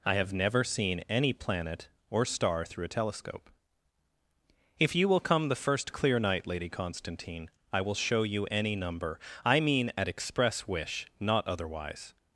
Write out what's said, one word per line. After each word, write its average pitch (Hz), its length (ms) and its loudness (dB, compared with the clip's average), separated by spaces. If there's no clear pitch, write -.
'I 98 100 2
have 95 180 0
never 104 300 2
seen 92 440 -2
any 127 260 2
planet 85 560 -4
or 110 160 2
star 82 400 0
through 87 200 -8
a 85 40 -8
telescope.' - 600 -6
'If 156 160 2
you 180 120 6
will 190 120 6
come 160 300 2
the 131 60 2
first - 380 -2
clear 127 260 2
night, 98 280 2
Lady 87 220 -4
Constantine, 85 800 -6
I 98 100 2
will 101 140 0
show 113 280 2
you 104 220 0
any 107 300 0
number. 85 440 -4
I 127 140 6
mean, 139 360 2
at 98 120 2
express - 600 0
wish; 85 400 -4
not 107 280 2
otherwise.' 80 680 -6